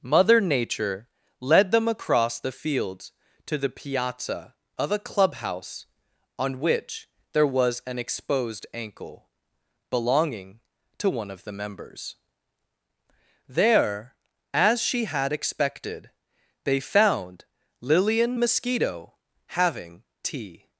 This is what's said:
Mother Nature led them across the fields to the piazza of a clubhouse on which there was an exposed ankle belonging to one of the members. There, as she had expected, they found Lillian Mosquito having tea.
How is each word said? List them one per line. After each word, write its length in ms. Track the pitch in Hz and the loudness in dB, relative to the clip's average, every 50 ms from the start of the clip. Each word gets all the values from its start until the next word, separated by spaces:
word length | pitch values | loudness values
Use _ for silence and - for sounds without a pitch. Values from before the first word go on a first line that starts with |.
Mother 400 | - 123 143 170 190 185 233 226 | 0 4 4 6 6 6 6 4
Nature 680 | 202 180 147 123 120 - - - 107 101 95 98 117 _ _ _ _ _ _ _ | 4 2 2 0 0 -2 -2 -2 -2 -2 -2 -4 -8 _ _ _ _ _ _ _
led 300 | 127 131 151 185 208 185 | 2 6 6 6 6 6
them 160 | 196 226 226 | 2 2 2
across 520 | 226 220 - - - 143 120 117 117 - - | 2 -2 -4 0 2 2 2 2 2 -2 -6
the 120 | - 135 | -6 -6
fields 600 | 127 - - 156 143 127 107 95 95 95 - - _ _ _ _ _ _ _ | -6 -4 -4 -2 0 0 0 -2 -6 -10 -16 -20 _ _ _ _ _ _ _
to 120 | - 156 | -6 -2
the 120 | 143 135 135 | -2 -2 -4
piazza 840 | - - - 139 135 127 123 127 123 - - - 101 87 82 98 _ _ _ _ _ | -4 -6 -8 -4 -2 -2 -2 -2 -4 -6 -6 -6 -6 -6 -8 -16 _ _ _ _ _
of 140 | - 139 156 | -4 0 0
a 80 | 208 208 | 0 -4
clubhouse 880 | _ - - 208 190 180 131 - 120 101 90 92 - - - - - _ _ _ _ _ _ _ _ _ _ | _ -2 4 4 4 4 2 -4 -6 -4 -4 -6 -8 -12 -14 -16 -16 _ _ _ _ _ _ _ _ _ _
on 220 | - 131 135 131 127 | -4 -2 -2 -2 -2
which 480 | 139 170 139 107 - - - - - _ _ _ _ _ _ | 0 0 0 0 0 -8 -14 -14 -14 _ _ _ _ _ _
there 120 | 151 151 | 2 2
was 360 | 139 127 131 123 123 120 - _ | 4 4 2 2 2 0 -2 _
an 120 | 127 123 | -8 -8
exposed 680 | 123 120 - - - _ - 143 135 123 113 110 - - - - | -6 -6 -6 -8 -10 _ -2 -2 0 0 -2 -6 -10 -12 -12 -10
ankle 540 | 117 113 107 _ - 92 80 76 - _ _ _ _ _ _ _ _ _ _ _ _ _ _ | -10 -10 -10 _ -12 -12 -12 -12 -16 _ _ _ _ _ _ _ _ _ _ _ _ _ _
belonging 720 | - 120 117 120 131 151 165 156 123 101 92 95 98 113 _ _ _ _ _ _ _ | -2 0 2 2 2 2 2 0 -4 -8 -10 -14 -20 _ _ _ _ _ _ _ _
to 120 | _ - 196 | _ -2 0
one 200 | 147 117 104 98 | 0 0 -4 -6
of 140 | 98 92 - | -8 -10 -10
the 80 | 110 | -10
members. 640 | 101 98 104 104 101 85 76 62 - - - - - _ _ _ _ _ _ _ _ _ _ _ _ _ _ _ _ _ _ _ _ _ _ _ _ _ _ | -8 -6 -8 -8 -8 -10 -14 -14 -14 -14 -14 -16 -16 _ _ _ _ _ _ _ _ _ _ _ _ _ _ _ _ _ _ _ _ _ _ _ _ _ _
There, 680 | - 127 151 196 233 233 185 127 107 101 104 117 127 _ _ _ _ _ _ _ _ - | -4 0 2 4 6 6 4 4 2 -2 -4 -8 -14 _ _ _ _ _ _ _ _ 0
as 280 | 147 170 208 240 233 | 4 4 4 4 2
she 220 | - - - 240 233 | -2 -2 -2 -2 -4
had 280 | 165 143 143 135 139 | -2 -2 -2 0 -2
expected, 760 | 147 151 - - - - 147 139 - - - 104 87 80 87 - _ _ _ _ _ _ _ _ _ _ _ | -2 -4 -6 -8 -2 -2 -2 -2 -2 -6 -8 -8 -8 -8 -12 -16 _ _ _ _ _ _ _ _ _ _ _
they 160 | 135 139 135 | 0 0 0
found 640 | - - - 196 220 202 147 107 92 90 92 87 - _ _ _ _ _ _ _ | -2 2 2 4 4 4 2 0 -4 -8 -14 -20 -20 _ _ _ _ _ _ _
Lillian 600 | 120 127 151 175 196 208 226 226 233 240 247 | 0 2 4 4 4 2 2 2 0 0 0
Mosquito 760 | 240 240 233 - - - 240 254 226 151 104 90 85 87 - _ _ _ _ _ _ _ | -2 0 0 -2 -4 -2 -2 -2 -2 -2 -2 -4 -8 -12 -14 _ _ _ _ _ _ _
having 560 | _ - 170 180 175 139 113 87 85 85 98 _ _ _ _ - | _ -2 0 0 0 0 -4 -12 -12 -16 -20 _ _ _ _ -10
tea. 420 | - - 135 107 95 82 95 _ _ _ | -8 -8 -6 -8 -10 -12 -18 _ _ _